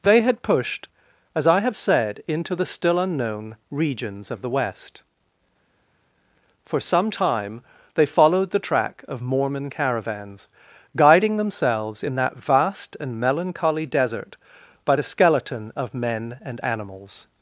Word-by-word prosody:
They 210 +4 +8
had 245 0 +1
pushed, - - -1 0.5
as 160 0 +1
I 165 +3 +7
have 240 +1 -1
said, 105 -2 +1
into 170 +3 -2
the 185 +1 -1
still 175 0 +1
unknown 115 - -3
regions 125 -10 -4
of - - -7
the 125 - -5
West. 125 -7 -4 1.6
For - - -1
some 180 +5 +1
time 110 - -2 0.3
they 155 - +5
followed 180 +6 +4
the 200 - +2
track - - -2
of 125 - -8
Mormon 140 +2 -2
caravans, 110 -8 -4 0.5
guiding 180 +9 +7
themselves 115 - -1
in 130 - -4
that 130 -1 -1
vast 150 +8 +1
and 125 -6 -7
melancholy 160 +3 0
desert 125 -4 -2 0.5
by - - +4
the - - +2
skeleton 110 0 +2
of 135 -1 -6
men 120 -1 -4
and 125 -3 -10
animals. 100 -3 -6
135 Hz, 140 wpm, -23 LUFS, 115-170 Hz, 1.6 s, They